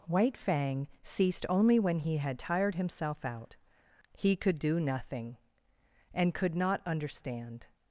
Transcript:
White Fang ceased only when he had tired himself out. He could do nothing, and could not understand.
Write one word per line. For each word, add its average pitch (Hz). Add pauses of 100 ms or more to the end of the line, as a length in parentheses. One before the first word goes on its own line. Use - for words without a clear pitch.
White 202
Fang 139 (140)
ceased -
only 220
when 175
he 156
had 139
tired 190
himself 165
out. 117 (600)
He 196
could 180
do 156
nothing, 127 (760)
and 175
could 175
not 185
understand. 123 (240)